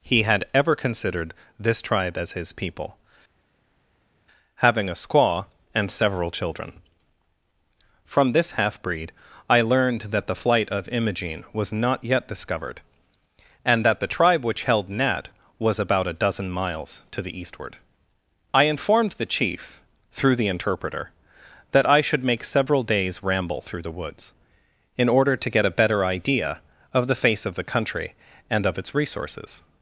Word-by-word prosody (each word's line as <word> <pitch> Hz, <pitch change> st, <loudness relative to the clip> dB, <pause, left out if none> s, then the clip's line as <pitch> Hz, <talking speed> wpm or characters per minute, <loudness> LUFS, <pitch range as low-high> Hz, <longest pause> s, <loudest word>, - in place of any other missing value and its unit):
He 120 Hz, -3 st, +4 dB
had 105 Hz, -3 st, +2 dB
ever 145 Hz, +4 st, +4 dB
considered 90 Hz, -, -3 dB, 0.3 s
this 115 Hz, +1 st, +1 dB
tribe 95 Hz, -6 st, -1 dB
as -, -, -4 dB
his -, -, -3 dB
people, -, -, -8 dB, 1.6 s
having 115 Hz, -5 st, +4 dB
a 85 Hz, -, -6 dB
squaw -, -, +3 dB, 0.3 s
and 105 Hz, -4 st, +1 dB
several 90 Hz, -6 st, +2 dB
children. -, -, -6 dB, 1.3 s
From 140 Hz, -3 st, +2 dB
this 170 Hz, +5 st, +3 dB
half 105 Hz, 0 st, -1 dB
breed 80 Hz, -3 st, -6 dB, 0.4 s
I 120 Hz, -, +7 dB
learned 125 Hz, 0 st, +2 dB
that 105 Hz, -2 st, -1 dB
the -, -, -3 dB
flight 120 Hz, -3 st, +2 dB
of 100 Hz, -2 st, -4 dB
Imogene 90 Hz, -9 st, -3 dB
was 105 Hz, -2 st, -2 dB
not 120 Hz, +4 st, 0 dB
yet 130 Hz, +1 st, 0 dB
discovered, -, -, -4 dB, 0.8 s
and 120 Hz, -1 st, +4 dB
that 110 Hz, -, +4 dB
the -, -, -2 dB
tribe 170 Hz, -6 st, +4 dB
which 115 Hz, -, -2 dB
held 105 Hz, -6 st, +1 dB
Nat 100 Hz, -, -1 dB, 0.3 s
was 110 Hz, -1 st, +2 dB
about 95 Hz, -3 st, +1 dB
a 85 Hz, -, -3 dB
dozen 95 Hz, +2 st, -1 dB
miles 90 Hz, -3 st, -5 dB
to -, -, -6 dB
the -, -, -9 dB
eastward 90 Hz, -2 st, -11 dB, 0.8 s
I 135 Hz, +2 st, +8 dB
informed 205 Hz, +8 st, +2 dB
the -, -, -4 dB
chief, -, -, -3 dB, 0.3 s
through 135 Hz, -1 st, +3 dB
the 120 Hz, -4 st, 0 dB
interpreter, 90 Hz, -3 st, -4 dB, 0.6 s
that 135 Hz, 0 st, +5 dB
I 145 Hz, +1 st, +8 dB
should 150 Hz, -2 st, 0 dB
make 120 Hz, -3 st, 0 dB
several 135 Hz, 0 st, +2 dB
days' 95 Hz, -5 st, 0 dB
ramble 95 Hz, -2 st, -2 dB
through 90 Hz, -, -10 dB
the 85 Hz, 0 st, -10 dB
woods, 90 Hz, -, -10 dB, 0.6 s
in 125 Hz, -1 st, +2 dB
order 135 Hz, +2 st, +4 dB
to 125 Hz, -, -4 dB
get 110 Hz, -2 st, +3 dB
a -, -, +2 dB
better 110 Hz, -4 st, +3 dB
idea 95 Hz, +8 st, -1 dB, 0.3 s
of 125 Hz, -1 st, +2 dB
the 135 Hz, -, +2 dB
face 110 Hz, -3 st, +2 dB
of 95 Hz, -, -5 dB
the -, -, -4 dB
country -, -, -3 dB, 0.4 s
and 105 Hz, -1 st, +1 dB
of -, -, -2 dB
its 95 Hz, +10 st, -3 dB
resources. 150 Hz, -1 st, -2 dB
110 Hz, 160 wpm, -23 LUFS, 95-130 Hz, 1.6 s, I